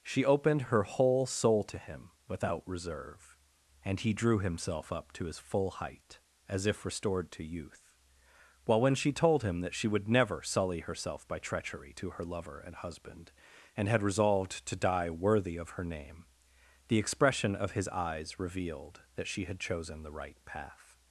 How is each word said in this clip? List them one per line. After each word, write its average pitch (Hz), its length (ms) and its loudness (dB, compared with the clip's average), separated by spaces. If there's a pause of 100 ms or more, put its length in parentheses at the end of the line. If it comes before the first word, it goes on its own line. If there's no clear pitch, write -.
She 131 220 0
opened 139 380 4
her 113 200 4
whole 131 420 4
soul 110 400 4
to - 120 -10
him 67 340 -12 (160)
without 87 400 -4
reserve, 85 720 -8 (460)
and 98 160 0
he 110 140 2
drew 113 260 4
himself 85 520 -4
up 82 220 -6
to 92 120 -6
his 80 140 -8
full 95 320 -2
height, - 480 -10 (300)
as 98 160 -2
if 104 180 0
restored 92 500 -2
to - 100 -10
youth; 80 540 -10 (680)
while 113 160 6
when 135 140 6
she 143 160 2
told 151 320 4
him 87 180 0
that 87 140 -4
she - 120 -2
would 104 200 0
never 110 340 4
sully 92 400 0
herself 80 460 -8
by 82 120 -4
treachery - 540 -8
to 90 180 -6
her - 120 -8
lover 85 360 -8
and 87 180 -14
husband, 85 540 -12 (460)
and 104 100 2
had 110 160 4
resolved 101 640 4
to - 100 -6
die 90 340 2
worthy 90 460 2
of 85 160 -8
her - 120 -8
name, 82 420 -10 (640)
the 113 100 4
expression 107 580 2
of 95 160 -2
his 98 180 -2
eyes 80 500 -4
revealed 85 640 -6 (140)
that 95 120 -6
she 98 180 -4
had 92 140 -8
chosen 80 440 -6
the 76 80 -12
right 73 340 -12
path. - 520 -14 (140)